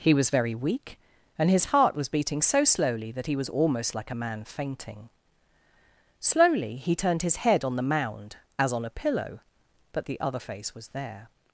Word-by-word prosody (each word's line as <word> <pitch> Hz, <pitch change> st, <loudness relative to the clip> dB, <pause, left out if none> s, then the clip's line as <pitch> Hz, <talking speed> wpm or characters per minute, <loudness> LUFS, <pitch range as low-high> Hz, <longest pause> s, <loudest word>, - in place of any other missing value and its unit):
He 160 Hz, -1 st, +6 dB
was 140 Hz, -3 st, +2 dB
very 120 Hz, -4 st, +1 dB
weak, 155 Hz, -, -4 dB, 0.4 s
and 155 Hz, -, +2 dB
his 185 Hz, 0 st, +5 dB
heart 275 Hz, -3 st, +5 dB
was 145 Hz, -3 st, -4 dB
beating 150 Hz, -1 st, -2 dB
so 280 Hz, -, +5 dB
slowly 115 Hz, -, +3 dB
that 125 Hz, +2 st, -8 dB
he 145 Hz, -, -1 dB
was 135 Hz, -1 st, -4 dB
almost 130 Hz, -6 st, 0 dB
like 110 Hz, +1 st, -8 dB
a -, -, -6 dB
man 115 Hz, -3 st, -6 dB
fainting. 115 Hz, -4 st, -9 dB, 1.1 s
Slowly 320 Hz, -, +4 dB
he 170 Hz, +7 st, -1 dB
turned 175 Hz, -1 st, 0 dB
his 170 Hz, -2 st, +2 dB
head 210 Hz, -, +3 dB
on 130 Hz, -1 st, -2 dB
the -, -, -1 dB
mound, 125 Hz, -7 st, -3 dB, 0.2 s
as 135 Hz, -1 st, +3 dB
on 115 Hz, -1 st, -3 dB
a 115 Hz, -, -9 dB
pillow, 285 Hz, -, -4 dB, 0.5 s
but -, -, -4 dB
the -, -, -7 dB
other -, -, -3 dB
face 105 Hz, +3 st, -9 dB
was 115 Hz, -1 st, -15 dB
there. 115 Hz, -5 st, -10 dB
135 Hz, 190 wpm, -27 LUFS, 115-165 Hz, 1.1 s, He